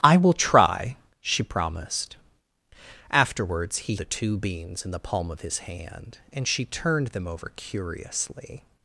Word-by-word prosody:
"I 150 +4 +11
will 180 -1 +7
try," - - +5 0.2
she - - +2
promised. 80 -1 -4 0.9
Afterwards, 85 -1 +2
he 110 - -4
the 100 - -6
two 105 -3 -2
beans 90 -2 -6
in 95 - -8
the 90 - -6
palm 85 -2 -4
of 80 - -11
his - - -3
hand 85 +7 -13 0.2
and 135 -2 -4
she 130 0 +2
turned 155 -2 0
them 100 -5 -7
over 85 -1 -9
curiously. 85 -4 -6
95 Hz, 150 wpm, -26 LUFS, 85-120 Hz, 0.9 s, I